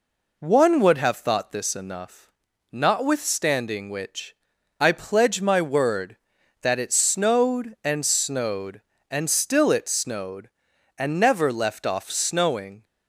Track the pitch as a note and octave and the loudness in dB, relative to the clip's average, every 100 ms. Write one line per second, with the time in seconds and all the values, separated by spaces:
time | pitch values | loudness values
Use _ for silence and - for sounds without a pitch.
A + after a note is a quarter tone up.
0 | _ _ _ _ D3+ A#3+ E4 E4 F#3+ D3 | _ _ _ _ 2 6 6 6 4 4
1 | C3+ - - G#2+ - G#2 - G2 F#2+ F#2 | 2 0 0 -2 -2 -8 -6 -8 -10 -12
2 | F2+ - _ _ _ _ _ A#2 D3+ G#3 | -12 -18 _ _ _ _ _ -2 0 0
3 | C4+ D4+ - - D#3+ C3+ A2+ G#2 G2+ G2 | 0 -2 -2 -2 0 0 -2 -6 -6 -8
4 | F#2+ - - _ _ _ _ _ D#3 E3+ | -8 -12 -16 _ _ _ _ _ 2 2
5 | - G#3+ A#3+ G3 G3 F#3+ D#3 C#3+ B2+ G2+ | 0 2 2 0 0 0 2 0 2 -2
6 | F#2 - _ _ _ _ B2+ B2 B2 - | -8 -16 _ _ _ _ -2 -2 -2 0
7 | - - G#3 A#3+ B3 B3 A#3 G#3+ D3 D3+ | 0 0 2 2 2 -2 -8 -8 -4 -2
8 | C#3+ - - C3+ A#2 G2 G2 G#2 _ _ | -2 -2 -2 -2 -4 -4 -8 -14 _ _
9 | _ C#3 D#3+ - - C#4 C#4+ B2+ - - | _ -4 -2 -2 0 2 4 2 0 -6
10 | - G#2+ F#2+ F#2+ G#2 _ _ _ _ - | -4 -6 -8 -12 -16 _ _ _ _ -6
11 | C#3 E3 A#3 G#3 D3 A#2 A2 - A#2 F#2+ | -4 2 2 2 0 0 -4 -2 -6 -6
12 | - - - E3+ F3 A2+ G2 G2+ _ _ | -6 -6 -4 0 0 -2 -8 -18 _ _